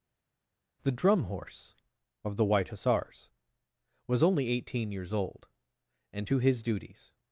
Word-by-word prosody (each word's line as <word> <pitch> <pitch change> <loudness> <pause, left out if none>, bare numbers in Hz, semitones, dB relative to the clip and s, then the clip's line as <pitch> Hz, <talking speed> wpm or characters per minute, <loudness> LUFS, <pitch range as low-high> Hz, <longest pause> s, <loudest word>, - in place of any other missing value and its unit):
The 130 -2 -1
Drum 195 - +5
Horse 95 -1 -10 0.5
of 100 -1 -4
the 110 - +4
White 100 -2 +2
Hussars - - -1 0.8
was 125 +3 +2
only 165 -7 +4
eighteen 120 -3 -2
years 95 -1 -7
old, 100 -3 -3 0.6
and 105 0 -4
to 135 - +3
his 130 -2 +3
duties. 110 -3 -5
115 Hz, 130 wpm, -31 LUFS, 100-130 Hz, 0.8 s, Drum